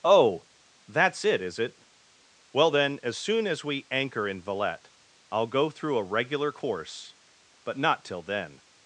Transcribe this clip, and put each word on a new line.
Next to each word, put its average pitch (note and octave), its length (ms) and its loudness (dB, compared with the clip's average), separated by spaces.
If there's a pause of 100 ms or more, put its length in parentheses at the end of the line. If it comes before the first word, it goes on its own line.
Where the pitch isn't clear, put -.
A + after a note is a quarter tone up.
"Oh! D3 420 6 (420)
that's E3 360 0
it, E3 200 0
is F2+ 160 -8
it? A#2 180 -4 (760)
well D3+ 180 6
then, C#3+ 320 0
as A#2+ 140 -4
soon A3 280 0
as E3 200 -4
we C#3+ 260 -6
anchor C3 380 -2
in F#2+ 120 -6
Valette, G2 500 -6 (380)
I'll A2+ 180 -2
go C3+ 220 0
through D3 280 -4
a G#2+ 80 0
regular B2+ 480 -2
course, - 640 -8 (500)
but B2 140 -6
not C#3+ 260 0
till F2+ 160 -8
then." E2 400 -6 (240)